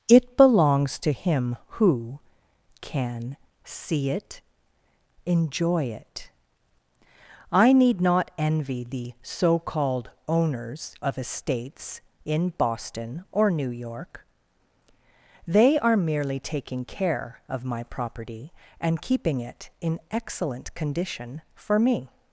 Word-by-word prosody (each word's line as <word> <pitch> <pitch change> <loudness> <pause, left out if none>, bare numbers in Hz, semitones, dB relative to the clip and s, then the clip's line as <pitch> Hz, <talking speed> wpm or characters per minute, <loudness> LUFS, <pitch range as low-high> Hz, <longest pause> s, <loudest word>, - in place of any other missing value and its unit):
It 245 +1 +9
belongs 150 - +6
to 150 - +1
him 130 -6 -1
who 140 - +1 0.6
can 125 0 -5 0.3
see 145 -4 -2
it, 135 - -6 0.8
enjoy 170 -1 +1
it. 115 -3 -10 1.2
I 215 +8 +8
need 250 -7 +6
not 180 0 +3
envy 155 -5 -1
the 120 0 -8
so 170 +5 +2
called 135 -7 -2 0.2
owners 150 -5 -1
of 140 -1 -2
estates 130 +1 -4 0.2
in 155 +4 0
Boston 120 0 -4
or 210 0 +3
New 145 -7 -2
York. 120 -1 -10 1.2
They 230 - +6
are 230 -4 +4
merely 150 -6 -1
taking 130 -3 -6
care 165 -7 -3
of 130 -1 -6
my 120 -2 -4
property 120 +4 -9 0.3
and 165 -1 -1
keeping 165 - 0
it 120 - -12
in 165 -1 -2
excellent 180 - -4
condition 150 -4 -5
for 210 0 0
me. 230 - +2
150 Hz, 110 wpm, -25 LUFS, 125-175 Hz, 1.2 s, It